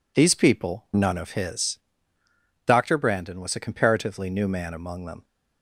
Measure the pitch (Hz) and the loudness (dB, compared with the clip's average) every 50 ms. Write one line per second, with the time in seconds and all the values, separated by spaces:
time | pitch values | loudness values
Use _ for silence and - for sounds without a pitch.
0 | _ _ _ - 151 175 - - - 151 110 - - 87 87 104 _ _ - 101 | _ _ _ 4 4 4 4 4 6 4 4 4 -2 -6 -6 -8 _ _ 0 2
1 | 98 95 92 87 87 - - 110 92 87 82 - - - - _ _ _ _ _ | 2 2 0 -2 -6 -6 -6 -6 -6 -6 -6 -6 -6 -6 -6 _ _ _ _ _
2 | _ _ _ _ _ _ _ _ _ _ _ _ _ - 120 120 - - 165 147 | _ _ _ _ _ _ _ _ _ _ _ _ _ 4 4 4 4 2 -2 0
3 | 143 120 101 92 90 95 87 90 90 90 - - - - 107 - - 117 113 104 | 2 0 -2 -2 -6 -10 -12 -10 -8 -8 -8 -6 -8 -8 -2 2 2 4 4 2
4 | - 110 - - 95 92 92 101 101 98 95 90 87 85 82 80 85 90 87 90 | -2 -6 -6 -6 -6 -4 -2 0 0 0 -2 -4 -4 -8 -10 -10 -10 -10 -10 -10
5 | 90 85 80 82 _ _ _ _ _ _ _ _ | -10 -12 -14 -16 _ _ _ _ _ _ _ _